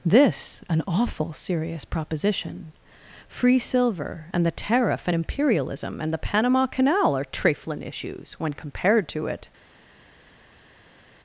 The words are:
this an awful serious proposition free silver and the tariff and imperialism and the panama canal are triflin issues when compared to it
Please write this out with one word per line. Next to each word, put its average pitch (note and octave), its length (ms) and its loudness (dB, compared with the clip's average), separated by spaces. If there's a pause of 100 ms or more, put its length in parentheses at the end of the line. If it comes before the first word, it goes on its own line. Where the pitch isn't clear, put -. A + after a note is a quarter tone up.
this F#3 640 4
an D#3 180 2
awful F3+ 460 0
serious E3 520 -4
proposition E3+ 880 -4 (540)
free B3 320 4
silver G3+ 760 0
and E3+ 120 4
the E3 60 2
tariff G#3+ 560 0
and E3+ 80 2
imperialism E3 880 -2
and D#3 120 -2
the D#3 40 -2
panama B3+ 500 2
canal C4 500 2
are C#3 80 -2
triflin D3 640 -2
issues - 520 -10
when D#3 140 -2
compared F#3 560 0
to D#3 180 -4
it - 200 -6 (1800)